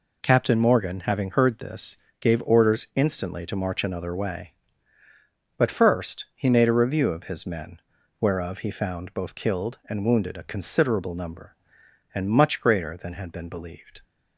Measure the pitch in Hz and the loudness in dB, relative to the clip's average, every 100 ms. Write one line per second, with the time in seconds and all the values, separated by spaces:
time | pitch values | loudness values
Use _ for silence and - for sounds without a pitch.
0 | _ _ - 131 - 113 117 123 95 92 | _ _ 4 4 4 2 4 4 2 -6
1 | 107 101 95 135 131 113 98 98 - - | -2 -2 0 2 2 0 -10 -6 -6 -8
2 | _ _ 117 117 - 117 110 110 - - | _ _ 2 2 4 4 6 2 -2 0
3 | 151 - 90 87 85 98 95 92 98 87 | 0 0 -6 -8 -6 -4 -2 -2 -4 -4
4 | 87 90 98 85 87 _ _ _ _ _ | -6 -4 -4 -6 -12 _ _ _ _ _
5 | _ _ _ _ _ _ 123 - 226 101 | _ _ _ _ _ _ -2 4 4 4
6 | - - - _ 131 120 117 117 120 156 | -4 -8 -12 _ 2 6 6 4 2 2
7 | 120 82 - 85 92 82 80 85 _ _ | 0 -2 -6 -8 -6 -8 -10 -18 _ _
8 | _ _ 107 92 90 92 107 - 98 90 | _ _ 0 0 -4 -6 -8 -4 -6 -4
9 | 92 - 92 - 113 92 104 - - 107 | -8 -8 -8 -4 -2 -2 -4 -8 -8 -2
10 | 104 120 90 87 - 101 - - 139 107 | 2 2 0 -8 -10 -6 -2 2 2 0
11 | 90 87 85 80 - _ _ _ _ _ | -2 -6 -8 -10 -18 _ _ _ _ _
12 | _ 101 98 117 151 - 123 104 80 87 | _ -6 0 4 4 2 0 0 -2 -8
13 | 90 85 90 85 85 87 85 85 - - | -10 -8 -10 -10 -10 -10 -12 -16 -20 -20
14 | _ _ _ | _ _ _